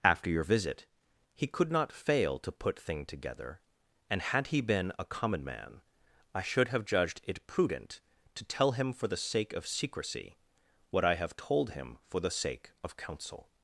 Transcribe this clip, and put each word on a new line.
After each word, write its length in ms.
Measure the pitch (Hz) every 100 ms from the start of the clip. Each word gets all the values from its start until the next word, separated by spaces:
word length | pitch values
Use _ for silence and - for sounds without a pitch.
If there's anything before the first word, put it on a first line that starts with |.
After 260 | 90 85 92
your 140 | 82
visit, 420 | 78 113 85 65 - _ _ _ _
he 120 | - 147
could 240 | - 165
not 200 | 165 151
fail 480 | - - 147 82 67
to 120 | -
put 280 | - 98 -
thing 260 | - 78
together, 560 | 71 73 65 60 62 - _ _ _ _ _
and 120 | 101
had 260 | - 131 139
he 140 | 151
been 300 | 113 101 92 -
a 80 |
common 380 | - - 113 87
man, 380 | 67 57 53 55 _ _ _ _ _
I 80 | 95
should 280 | - - 120
have 160 | 120 104
judged 340 | 98 87 -
it 220 | - 92 -
prudent 520 | - 175 65 50 - _ _ _ -
to 80 |
tell 280 | 113 - 139
him 220 | 123 131
for 140 | 120 107
the 80 | 90
sake 340 | - 113 107
of 160 | - -
secrecy 680 | - - - - - 50 - _ _ _ _ _
what 140 | 92
I 120 | 87 87
have 200 | 85 -
told 360 | - 143 143
him 260 | 71 64 57 _
for 120 | 92
the 100 | 87
sake 420 | - 82 64 - _
of 140 | - -
counsel. 540 | - 80 - - - _